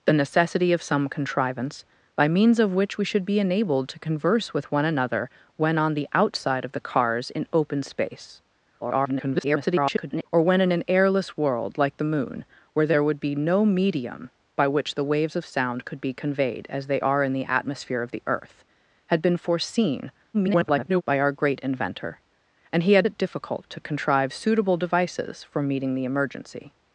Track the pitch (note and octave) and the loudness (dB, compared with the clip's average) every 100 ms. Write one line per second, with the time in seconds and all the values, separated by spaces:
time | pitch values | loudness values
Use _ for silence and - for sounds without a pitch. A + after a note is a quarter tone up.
0 | - D#3 C#3+ F3 E3+ F3+ F3 E3+ - C#3+ | 4 4 4 2 2 2 2 2 2 0
1 | C#3 - - - B2+ B2+ C3+ - - _ | 0 -2 -2 0 -2 -2 -6 -8 -20 _
2 | _ - D3 F3+ A3+ A#3 G#3+ F#3 G3+ - | _ 0 2 6 6 6 4 2 0 -2
3 | G3+ G#3 F3+ G#3 F#3 F#3 G#3 C3+ C3 - | -2 0 0 0 2 0 2 0 -2 -8
4 | D#3 D#3 E3 A3+ - D#3+ - D3 D#3 D3 | -4 0 2 0 0 -6 -2 0 0 0
5 | B2+ A2 A#2+ - _ - D#3 D#3+ D#3 D3 | 0 -2 -4 -10 _ -2 0 2 2 0
6 | C#3+ D#3 G#3+ - - C3 B2+ - - C#3 | 0 2 2 0 -2 -2 -4 -8 -2 2
7 | A#2+ A#2 B2+ D#3+ - E3 D3+ C#3+ C3+ - | 2 0 -4 -6 0 0 0 -4 -4 -4
8 | G#2+ - - - _ _ _ _ A#2 C3 | -4 -4 -18 -20 _ _ _ _ -2 0
9 | C3+ C3+ C3+ C3 C#3+ D3 F3+ F3 C#3 - | 0 -2 -2 -2 0 0 0 0 0 -2
10 | C#3+ D#3 - E3+ E3 F#3 F#3 F3 - F#3 | -4 -8 0 2 4 4 2 0 2 4
11 | G3 F#3+ F#3 - D3 A#2+ G#2+ - C#3+ - | 4 2 -2 -2 0 0 -4 0 -2 0
12 | D3+ D#3 - - - - _ D3+ D#3 D3+ | -2 -2 -2 -8 -14 -20 _ -2 2 2
13 | D3 D3+ D3 C#3+ D3+ F#3+ G#3+ F#3 G3 D3+ | 2 0 -4 -2 0 2 4 2 2 0
14 | A#2+ - - _ _ - C#3 D3 - - | -6 -12 -16 _ _ 0 2 2 -2 -4
15 | C#3+ D3+ D#3 F3 - C#3+ B2+ B2 - C#3 | 0 0 0 -4 -4 -4 -2 -4 -8 -6
16 | C3+ B2+ D3 C#3 C3 A2+ - C#3 C3+ C3+ | -6 -4 -4 0 -2 -2 -8 -8 -4 0
17 | C3+ C#3 C#3 C3+ B2+ C3 C3+ C#3+ - B2 | 0 0 0 -2 -2 -2 -2 -8 -4 -4
18 | A#2+ - - B2 - - _ _ _ _ | -4 -6 -4 -4 -6 -20 _ _ _ _
19 | _ E3+ F3+ F3 - E3+ - - G3+ B2 | _ 0 2 0 0 -2 0 0 0 -2
20 | - _ _ G#3+ F#3 F3 F3 C#3+ C3+ F#3 | -8 _ _ -2 2 2 2 0 2 0
21 | - C#3 C#3+ C#3 D3 - C3 B2+ F#2+ - | 2 2 0 2 0 0 -4 -2 -4 -6
22 | F2 - _ _ _ _ _ E3+ E3+ G3 | -10 -12 _ _ _ _ _ 0 4 4
23 | G3+ - F#3 - - - - - - C#3+ | 4 -2 -4 -4 -6 -8 -8 -16 -6 -4
24 | - C#3 C3+ - G#3+ A3+ F#3+ F3 E3+ F3 | 2 2 0 -2 0 2 2 0 0 0
25 | F3+ - - - - D3+ C#3+ C3+ C3+ C3 | 0 -4 -8 -10 -8 -4 -2 -2 -2 -2
26 | B2+ C#3 C#3 - - - C#3+ _ _ | -2 -2 -2 -4 -14 -16 -16 _ _